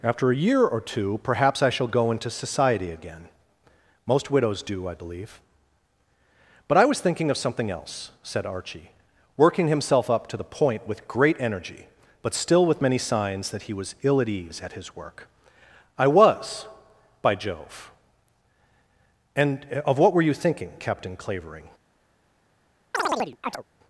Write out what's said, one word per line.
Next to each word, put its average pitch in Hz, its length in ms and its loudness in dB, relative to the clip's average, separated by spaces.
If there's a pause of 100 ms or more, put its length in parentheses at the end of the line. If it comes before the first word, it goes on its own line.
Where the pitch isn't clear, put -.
After 123 280 2
a 123 40 4
year 233 300 2
or 113 160 -2
two, 104 400 -4
perhaps 131 400 2
I 135 80 4
shall 123 180 -2
go 117 220 2
into 113 220 -4
society 113 600 0
again. 82 360 -16 (760)
Most 135 260 0
widows 117 320 2
do, 92 240 -6
I 87 80 -6
believe." 87 440 -14 (1300)
"But 151 120 6
I 220 60 8
was 285 140 0
thinking 165 300 0
of 131 80 0
something 117 320 -4
else," - 400 -10 (140)
said 98 240 -6
Archie, 90 460 -12 (440)
working 170 300 6
himself 143 420 2
up 117 200 0
to - 80 -8
the 104 180 -10
point 120 340 0
with 104 200 -8
great 147 320 2
energy, 101 480 -6 (340)
but - 140 -6
still 175 320 4
with 160 140 0
many 127 180 2
signs 98 500 -2
that 104 140 -10
he 110 100 -10
was 98 300 -8
ill 139 180 2
at 113 80 -2
ease 87 320 -8
at 90 120 -12
his - 220 -16
work. - 340 -18 (680)
"I 131 100 4
was, 170 600 4 (560)
by 107 120 4
Jove!" 98 560 -10 (1400)
"And 143 520 -2
of 135 100 2
what 175 160 6
were 175 80 4
you 151 140 2
thinking, 143 440 -2
Captain 98 380 -6
Clavering?" 80 520 -10 (2250)